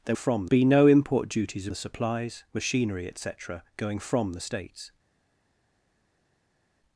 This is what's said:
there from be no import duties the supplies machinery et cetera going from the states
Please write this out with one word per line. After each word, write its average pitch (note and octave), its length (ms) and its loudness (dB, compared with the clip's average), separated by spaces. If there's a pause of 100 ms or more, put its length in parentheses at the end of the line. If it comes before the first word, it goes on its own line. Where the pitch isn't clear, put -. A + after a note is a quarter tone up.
there A#2 100 0
from A2 360 -2
be B2+ 160 6
no C#3+ 220 8
import C#3 420 4
duties G2+ 380 -4
the G#2+ 80 -8
supplies A#2 760 -8
machinery G#2 560 -2
et - 100 -16
cetera - 440 -10 (140)
going G#2 220 -4
from A2 340 -2
the E2+ 80 -10
states - 520 -10 (2000)